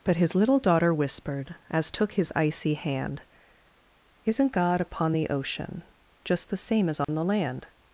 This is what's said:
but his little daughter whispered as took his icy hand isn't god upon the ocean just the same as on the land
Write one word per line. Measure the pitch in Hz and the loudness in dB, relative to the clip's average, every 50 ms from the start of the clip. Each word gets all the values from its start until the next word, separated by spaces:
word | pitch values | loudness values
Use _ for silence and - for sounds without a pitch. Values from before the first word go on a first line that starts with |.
| _ | _
but | 185 170 | 2 2
his | 165 175 160 - | 4 2 2 4
little | 180 214 240 269 269 | 2 4 4 4 4
daughter | - 190 170 165 170 170 165 | 4 4 4 4 4 4 2
whispered | 147 147 135 - - _ 156 143 139 135 - 170 - _ - | 2 0 -2 -2 -6 _ -6 -6 -6 -6 -8 -12 -18 _ -4
as | - 160 156 - | -2 -2 -2 -2
took | - - 214 202 - | -2 -2 -2 0 0
his | - 175 - - | -2 -2 0 0
icy | - 156 151 156 - - 156 151 | 0 0 0 0 -2 -2 -2 -2
hand | - - 151 135 131 135 - 139 143 - _ _ _ _ _ _ _ _ _ _ _ _ _ _ _ _ _ _ _ _ | -2 -2 -4 -4 -4 -4 -6 -8 -10 -12 _ _ _ _ _ _ _ _ _ _ _ _ _ _ _ _ _ _ _ _
isn't | 220 226 - 269 269 - | -2 2 2 2 2 2
god | 190 175 175 175 175 | 2 2 2 2 0
upon | 170 - - - 165 160 | -2 -4 -2 -2 0 0
the | 160 160 156 | 2 0 0
ocean | - 143 135 135 - - - - - - 165 - - _ _ _ _ _ _ _ | 0 -2 -2 -2 -4 -6 -8 -8 -8 -10 -12 -14 -16 _ _ _ _ _ _ _
just | - 180 170 - - | -2 -2 -2 -2 -6
the | 202 | -6
same | - - - 226 220 196 | -6 -2 0 2 2 2
as | 165 151 - | 2 0 -2
on | 143 - 151 | -2 -2 -2
the | 156 160 | -2 0
land | 185 208 214 165 127 127 135 - - _ _ _ _ | 0 0 0 -2 -2 -4 -8 -12 -16 _ _ _ _